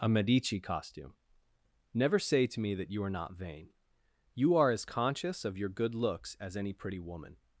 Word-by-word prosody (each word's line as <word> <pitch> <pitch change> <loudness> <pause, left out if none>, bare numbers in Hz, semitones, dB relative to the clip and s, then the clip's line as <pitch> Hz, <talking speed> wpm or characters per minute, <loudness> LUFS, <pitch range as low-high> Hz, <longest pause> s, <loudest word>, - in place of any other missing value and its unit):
A 110 - +3
Medici 110 0 +4
costume! - - -7 0.8
Never 140 - +4
say 145 -9 +4
to - - -8
me 105 -2 -1
that 95 -1 -6
you 105 +1 -3
are 100 - -3
not 90 -1 -6
vain; 85 -4 -12 0.6
you 140 +8 +5
are 150 -6 +7
as 110 - -1
conscious 140 +9 -2
of 95 -2 -4
your 100 -1 -2
good 115 +4 -2
looks 115 -7 -2
as 95 -1 -8
any 100 -1 -4
pretty 95 -1 -8
woman. 85 -3 -12
105 Hz, 190 wpm, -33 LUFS, 95-120 Hz, 0.8 s, are